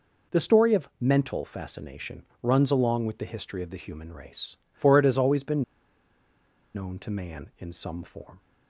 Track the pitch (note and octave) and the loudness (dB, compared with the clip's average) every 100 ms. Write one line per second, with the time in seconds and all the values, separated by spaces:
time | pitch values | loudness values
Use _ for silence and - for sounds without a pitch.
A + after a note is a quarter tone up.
0 | _ _ _ E3+ - A3 A3+ G3+ - _ | _ _ _ 0 6 6 6 2 -2 _
1 | B2 C#3 C3+ D#2 C#2+ - D2+ - D2+ C#2+ | 2 4 2 -6 -6 -8 -6 -6 -8 -12
2 | - - _ _ A#2+ C3 C#3 C#3 A#2+ A#2 | -12 -14 _ _ 2 4 4 4 2 0
3 | A2+ G#2+ A2 A2+ - F#2+ F2 F2+ - D#2 | -2 -6 -8 -8 -8 -6 -8 -10 -12 -12
4 | E2 D#2 C#2+ - - - _ _ C#3+ C#3 | -12 -14 -16 -12 -12 -14 _ _ 6 6
5 | C#3 B2+ C3 C#3+ - D3+ B2+ _ _ _ | 6 2 2 0 -2 -2 -2 _ _ _
6 | _ _ _ _ _ _ _ G2+ F#2+ F#2 | _ _ _ _ _ _ _ -10 -8 -8
7 | - G2+ F2 D#2 - _ F2 F2 F2+ F2 | -8 -8 -8 -12 -14 _ -8 -6 -6 -8
8 | F2 - - F2+ _ _ | -10 -16 -18 -20 _ _